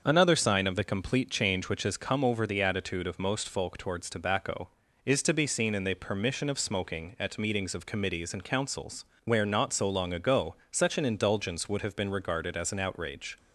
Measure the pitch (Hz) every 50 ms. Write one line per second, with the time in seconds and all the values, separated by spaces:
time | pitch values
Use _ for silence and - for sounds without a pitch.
0 | _ 135 147 175 185 175 160 - - 117 101 95 95 98 90 95 98 - 101 95
1 | 90 - - 127 127 - - - 107 98 92 92 90 - 101 - - 104 95 -
2 | - - 131 143 139 123 120 113 113 101 101 98 98 95 92 92 - - - 90
3 | 87 90 87 - 95 95 107 107 - - - 101 92 87 - - - 98 90 87
4 | - - - 90 87 92 95 95 - - - - - - _ _ _ _ _ _
5 | _ 120 139 143 - - 160 156 151 131 - - 113 110 107 101 95 95 92 -
6 | - - 107 98 104 131 135 - 147 147 139 - - - 107 92 87 - - 80
7 | 80 87 - - 101 98 - - 107 110 107 101 95 87 - 90 - - - 107
8 | 98 95 87 85 85 - - 98 - - 135 131 139 - - - - - - -
9 | - _ _ _ _ 113 117 110 104 104 104 107 139 139 - - 113 98 98 95
10 | 92 87 90 85 87 131 135 117 85 82 - _ _ _ - - 175 170 - 185
11 | 151 123 110 101 113 101 107 104 - 95 85 85 - - 101 98 - 104 - -
12 | 101 98 98 98 90 - 85 82 82 87 85 - 87 - 110 98 95 95 - -
13 | 82 71 73 - - - - _ _ _